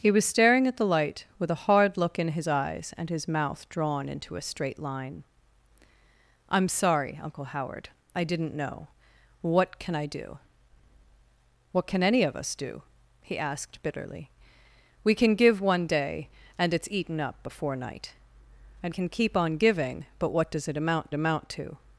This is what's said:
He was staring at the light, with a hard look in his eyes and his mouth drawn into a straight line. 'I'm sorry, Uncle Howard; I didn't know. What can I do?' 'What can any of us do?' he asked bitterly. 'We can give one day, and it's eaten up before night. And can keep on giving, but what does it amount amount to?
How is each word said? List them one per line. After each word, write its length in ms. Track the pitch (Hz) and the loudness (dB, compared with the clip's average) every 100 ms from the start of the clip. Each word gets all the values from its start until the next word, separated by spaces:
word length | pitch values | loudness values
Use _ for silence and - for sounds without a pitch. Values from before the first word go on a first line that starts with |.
He 80 | 214 | 6
was 160 | 208 | 4
staring 400 | - - 226 254 | 4 6 6 6
at 120 | 262 247 | 4 2
the 80 | |
light, 400 | 208 165 151 - - _ | 2 2 2 -4 -18 _
with 140 | 165 | -4
a 160 | 165 - | -2 4
hard 280 | 202 202 | 6 6
look 220 | 185 170 - | 2 -2 0
in 120 | 165 | -2
his 180 | 160 160 | -2 0
eyes 440 | 143 143 - - - | 0 0 -6 -12 -10
and 140 | 165 | -6
his 160 | 165 - | -6 -2
mouth 420 | 156 143 - - | -2 -2 -6 -8
drawn 400 | 175 156 143 139 | -2 -2 -2 -4
into 260 | 139 - | -8 -8
a 60 | - | -10
straight 380 | - - 139 - | -10 -6 -6 -6
line. 460 | 147 135 131 151 - _ _ _ _ _ _ _ _ _ _ _ _ | -8 -6 -8 -12 -18 _ _ _ _ _ _ _ _ _ _ _ _
'I'm 200 | 190 185 | 0 2
sorry, 500 | - 185 156 135 147 | 2 2 2 -2 -8
Uncle 220 | 147 - | -12 -10
Howard; 460 | 139 147 127 - - _ _ | -8 -6 -6 -10 -14 _ _
I 80 | - | -4
didn't 320 | 165 170 160 | -2 -2 -4
know. 320 | 151 139 - 151 _ _ _ _ _ | -4 -6 -8 -16 _ _ _ _ _
What 360 | 170 170 185 - | 2 4 2 -2
can 160 | - | -6
I 140 | 156 147 | -4 -4
do?' 320 | - - - _ _ _ - _ - _ _ _ _ _ _ _ | -8 -10 -16 _ _ _ -20 _ -20 _ _ _ _ _ _ _
'What 140 | 185 | -2
can 160 | - 190 | 0 0
any 220 | 180 247 | 4 4
of 120 | 156 | 2
us 200 | 135 139 | -2 -8
do?' 260 | - 135 - - _ _ _ | -8 -8 -10 -18 _ _ _
he 160 | - 185 | -10 -6
asked 460 | 151 147 - - | -6 -6 -12 -8
bitterly. 480 | 156 135 - - 143 _ - _ _ _ _ _ | -8 -8 -12 -14 -16 _ -20 _ _ _ _ _
'We 120 | 214 | 2
can 200 | 214 233 | 4 4
give 260 | 208 233 202 | 8 6 6
one 240 | 196 180 | 2 2
day, 460 | 170 156 139 156 147 - - - | 2 0 0 -6 -10 -18 -18 -2
and 160 | 175 | 0
it's 160 | 165 - | 0 -2
eaten 300 | 202 170 160 | -6 -4 -4
up 240 | 135 - | -6 -8
before 320 | - - 151 | -14 -6 -6
night. 400 | 131 120 - - - _ - - - - - | -4 -8 -12 -16 -18 _ -20 -20 -20 -20 -10
And 140 | 175 | -8
can 160 | 165 180 | -4 -4
keep 300 | - 226 190 | 0 2 2
on 180 | 165 156 | 0 4
giving, 480 | 220 185 131 127 - - | 4 4 -4 -6 -14 -4
but 140 | 170 | -2
what 180 | 165 156 | 0 0
does 160 | 156 151 | -2 -4
it 80 | 147 | -2
amount 380 | 160 160 - | 0 0 -2
amount 400 | 147 160 156 - | -4 -2 -2 -6
to? 260 | - - - - | -12 -12 -14 -20